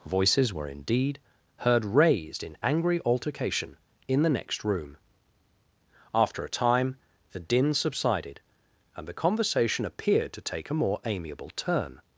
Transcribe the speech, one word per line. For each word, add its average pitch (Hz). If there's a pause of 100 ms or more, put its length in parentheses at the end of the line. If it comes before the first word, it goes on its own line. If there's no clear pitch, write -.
Voices 95
were 76
indeed 120 (380)
heard 120
raised 104
in 78
angry 165
altercation 120 (300)
in 135
the 165
next -
room. 80 (1160)
After 107
a -
time 127 (360)
the 92
din 127
subsided 104 (540)
and 78
the 87
conversation 160
appeared 98
to -
take -
a 147
more 110
amiable 82
turn. 95 (180)